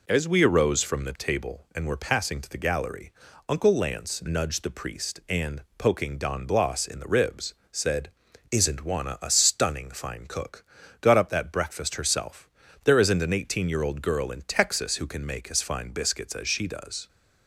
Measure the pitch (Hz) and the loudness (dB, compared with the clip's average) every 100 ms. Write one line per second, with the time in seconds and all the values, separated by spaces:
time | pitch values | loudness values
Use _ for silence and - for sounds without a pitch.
0 | - 127 160 180 139 85 76 71 - 73 | 2 2 4 6 6 6 6 2 0 -2
1 | 67 69 - 71 62 60 _ - 78 69 | -4 -6 -4 -4 -4 -12 _ -6 -4 -4
2 | - 131 - 73 - - 82 82 65 - | -2 -2 -2 -6 -8 -4 -2 -2 -4 -8
3 | - _ - - - 156 208 170 80 58 | -16 _ -20 -16 -4 2 4 4 0 -4
4 | - - 80 82 80 - - - 62 - | -8 -8 -2 -2 -2 -4 -6 -8 -12 -8
5 | - - - 87 76 73 - - 117 92 | -10 -10 -4 -4 -2 -8 -14 0 2 2
6 | 73 69 76 67 65 107 73 64 - 65 | -4 -4 -4 -4 0 2 2 -2 -6 -8
7 | 69 110 - - - _ _ - - 73 | 0 2 2 -2 -12 _ _ -4 -2 -2
8 | 71 _ _ - _ 117 82 67 76 90 | -4 _ _ -20 _ 2 2 0 -4 -4
9 | 67 60 - - - - 92 69 65 - | -4 -8 0 4 4 4 0 0 -10 -10
10 | 67 58 62 - - - _ - - - | -10 -10 -8 -8 -8 -12 _ -20 -20 2
11 | 113 113 95 82 73 87 82 - 76 - | 8 8 6 0 0 -2 -2 -4 -6 -4
12 | 73 - 53 - _ _ - - - 139 | 0 0 -2 -16 _ _ -20 0 6 6
13 | 98 92 82 98 - - 90 78 73 71 | 6 4 2 -2 -2 -2 0 0 0 -2
14 | 85 76 65 64 - - 196 - - - | -2 0 -2 -6 -2 0 2 0 -4 -6
15 | 73 76 73 64 - - - 67 60 64 | -6 -6 -6 -8 -4 -4 -2 -6 -4 -4
16 | 73 - - - - - 104 - - - | -4 -4 -8 -8 -4 -4 -4 -6 -10 -12
17 | - _ _ _ | -12 _ _ _